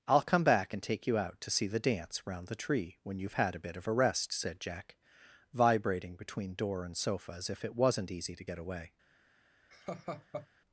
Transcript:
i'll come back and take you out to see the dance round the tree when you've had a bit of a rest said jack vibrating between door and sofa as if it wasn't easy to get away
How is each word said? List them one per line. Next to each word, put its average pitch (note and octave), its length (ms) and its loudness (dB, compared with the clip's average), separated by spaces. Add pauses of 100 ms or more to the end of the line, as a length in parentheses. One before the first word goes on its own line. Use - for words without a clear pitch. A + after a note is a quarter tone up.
i'll C3+ 160 8
come F3 200 4
back A2+ 300 6
and G2 120 -6
take - 240 -2
you A#2 120 4
out F2 220 -4
to G#2 100 -8
see - 160 0
the G#2+ 140 -2
dance G2+ 440 -2
round F2+ 220 -8
the A2 80 -6
tree G2+ 480 -4
when G2 160 -6
you've F#2+ 140 -4
had F#2+ 220 0
a E2+ 100 -10
bit F2 120 -8
of F2+ 80 -10
a A2 80 0
rest A#2+ 380 2
said E2+ 300 -6
jack F2 340 -10 (580)
vibrating G2 600 4
between F#2 400 -8
door G2 300 -2
and F2 120 -8
sofa F#2 360 -2
as F2 160 -8
if G2 160 -6
it A2+ 100 -6
wasn't A2+ 380 2
easy F2 240 -8
to F#2 80 -14
get F2 160 -6
away E2+ 340 -8 (1800)